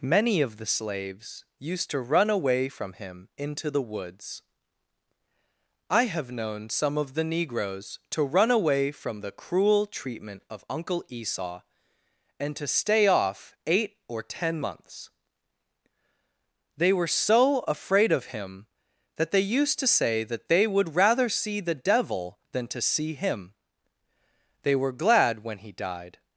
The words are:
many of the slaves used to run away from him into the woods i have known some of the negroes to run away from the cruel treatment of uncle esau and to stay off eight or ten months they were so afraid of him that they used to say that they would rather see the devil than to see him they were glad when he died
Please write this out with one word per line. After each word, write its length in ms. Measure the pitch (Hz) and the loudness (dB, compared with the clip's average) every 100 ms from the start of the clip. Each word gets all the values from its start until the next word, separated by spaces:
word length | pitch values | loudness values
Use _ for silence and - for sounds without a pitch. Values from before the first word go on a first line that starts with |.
many 380 | 131 175 233 190 | 2 2 4 2
of 160 | 131 107 | 2 -2
the 80 | |
slaves 800 | 110 - 110 98 98 98 - - _ _ | -4 -2 -2 -2 -4 -8 -16 -18 _ _
used 320 | 143 175 - | -6 -6 -2
to 80 | 139 | -4
run 320 | 123 160 214 | 2 4 4
away 380 | 208 135 127 135 | 2 2 2 0
from 260 | - 98 | -4 -10
him 340 | 92 95 90 95 - | -8 -12 -12 -16 -8
into 320 | 143 147 156 | -6 -4 -2
the 120 | 139 | -2
woods 640 | 117 104 90 95 - - _ _ _ _ _ _ _ _ _ _ _ _ _ _ _ | -2 -6 -8 -10 -14 -16 _ _ _ _ _ _ _ _ _ _ _ _ _ _ _
i 140 | 202 | 2
have 260 | 247 165 123 | 2 -2 -4
known 380 | 123 110 107 110 | -6 -4 -6 -6
some 280 | - 147 147 | -2 0 0
of 180 | 139 | -2
the 100 | 135 | -2
negroes 760 | 160 165 160 117 101 98 - - _ | -2 -2 -2 -2 -4 -6 -10 -18 _
to 120 | - | -2
run 260 | 143 165 233 | 2 4 4
away 440 | 240 160 139 139 | 4 4 2 0
from 260 | 143 127 107 | -2 -8 -6
the 140 | 101 | -8
cruel 520 | - - 180 202 208 | -12 -2 2 4 4
treatment 580 | 208 - 135 117 104 98 _ | 2 -6 -8 -8 -12 -14 _
of 140 | 107 - | -14 -6
uncle 340 | 139 170 175 - | -6 -2 -4 -4
esau 540 | 120 110 - 90 90 _ _ _ _ _ _ _ _ | -8 -6 -6 -6 -8 _ _ _ _ _ _ _ _
and 160 | 147 | -6
to 100 | 147 | -4
stay 440 | 147 - - 220 202 | -4 -2 2 4 6
off 480 | 165 98 98 - _ - | 6 4 -2 -18 _ 0
eight 300 | 185 226 _ - | 0 0 _ -8
or 160 | 113 | -8
ten 380 | - - 165 165 | -8 -4 -2 -2
months 500 | 117 85 _ - - _ _ _ _ _ _ _ _ _ _ _ _ _ _ _ _ - | -4 -6 _ -20 -20 _ _ _ _ _ _ _ _ _ _ _ _ _ _ _ _ 0
they 160 | 180 | 2
were 160 | 190 170 | 2 0
so 540 | - - 226 269 277 - | 0 4 6 6 2 -2
afraid 440 | 151 - 196 214 | -6 2 4 4
of 140 | 147 - | 2 0
him 420 | 113 95 95 104 _ _ _ _ - | -10 -8 -12 -18 _ _ _ _ -4
that 160 | 160 | 0
they 260 | 196 196 247 | 2 2 0
used 220 | 285 - | 0 0
to 80 | 262 | 0
say 360 | - 123 113 | 0 0 0
that 240 | 110 117 _ | -2 -6 _
they 200 | 170 220 | 2 4
would 260 | 196 175 | 2 2
rather 340 | 151 202 240 247 | 4 4 4 0
see 320 | - 214 208 | -2 -4 -4
the 160 | 175 151 | -4 -2
devil 640 | 185 233 151 101 90 _ _ | 2 2 2 -4 -6 _ _
than 160 | 127 120 | -6 -6
to 140 | 127 | -4
see 340 | - - 156 139 | -2 -2 -4 -2
him 400 | 190 113 92 _ _ _ _ _ _ _ _ _ _ _ | -4 -4 -8 _ _ _ _ _ _ _ _ _ _ _
they 140 | 143 135 | 0 2
were 160 | 135 | 0
glad 520 | 127 180 233 127 113 | 0 4 4 4 0
when 140 | 110 101 | -6 -8
he 140 | 104 | -12
died 480 | 92 95 90 87 - _ | -8 -6 -6 -10 -18 _